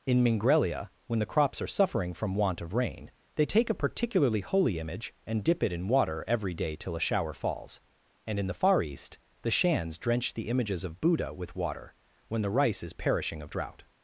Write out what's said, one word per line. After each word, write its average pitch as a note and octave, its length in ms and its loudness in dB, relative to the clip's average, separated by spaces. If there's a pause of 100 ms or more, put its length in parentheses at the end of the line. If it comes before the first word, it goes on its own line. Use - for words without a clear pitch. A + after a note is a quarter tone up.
In B2+ 160 4
Mingrelia, A2 640 2 (160)
when A#2 140 0
the G#2+ 80 0
crops - 340 0
are F#2 60 -2
suffering F#2+ 480 2
from G2 180 -2
want F#2+ 260 2
of E2+ 140 -6
rain, F2 380 -4 (240)
they D3+ 100 4
take A3+ 240 2
a G3 60 0
particularly C3+ 680 2
holy C3 380 2
image D#2+ 340 -6 (140)
and A2 160 -2
dip E3 180 2
it G#2+ 100 2
in F2+ 160 -4
water F#2+ 400 2
every G2+ 280 0
day D#2+ 200 -2
till E2+ 200 -4
a E2 40 -4
shower E2+ 340 0
falls; A#1+ 480 -6 (440)
and G#2+ 140 -2
in G2 80 -2
the F#2+ 100 -4
Far F3+ 240 4
East D2 380 -6 (240)
the - 80 0
Shans F2 480 0
drench A#2+ 340 0
the A2 140 -4
images G#2 360 0
of F2 180 -6
Buddha G2+ 340 0
with F2 200 -8
water D#2 380 -4 (360)
when A2+ 120 0
the G2+ 80 0
rice A#2 320 2
is F2 120 -6
perishing E2 500 -2
of D2 80 -12
drought. - 340 -6 (200)